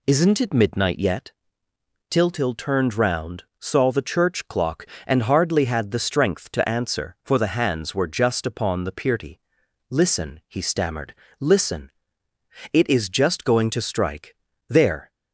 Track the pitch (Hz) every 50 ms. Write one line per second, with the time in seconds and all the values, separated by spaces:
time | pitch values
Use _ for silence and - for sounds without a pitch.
0 | _ - 143 131 170 190 208 - - - - 123 107 - - 98 98 92 - -
1 | 95 95 90 - _ - _ _ _ _ _ _ _ _ _ _ _ _ _ _
2 | _ _ - 170 175 175 175 - 139 127 120 - - 147 139 135 131 123 101 110
3 | 110 98 87 80 78 80 87 87 - _ _ _ - - - 143 127 131 123 139
4 | - - - 175 175 180 180 - - _ - 98 85 80 82 - - - - -
5 | - - 127 127 110 110 139 156 180 160 165 151 139 120 123 117 110 101 113 117
6 | - - - 147 135 101 82 - - - - 120 - - 113 120 120 - - -
7 | 73 - - _ _ - 139 123 110 98 90 120 120 104 82 80 76 - - 95
8 | 92 80 78 - 123 123 123 - - 120 - - 113 98 90 90 90 92 - -
9 | - 135 120 107 - 71 78 _ _ _ _ _ _ _ _ _ _ _ 127 143
10 | 180 180 - - 80 71 71 76 _ _ - 92 87 - - - 90 85 80 78
11 | 69 - - _ _ _ _ _ 135 151 190 196 - - 92 76 69 69 _ _
12 | _ _ _ _ _ _ _ _ _ _ _ - - - - 156 170 - 143 120
13 | 104 92 - - 135 165 180 - - 135 117 113 113 113 - 120 - - - -
14 | 101 78 73 76 - - _ _ _ _ _ _ _ _ 117 156 147 98 80 69
15 | - _ _ _ _ _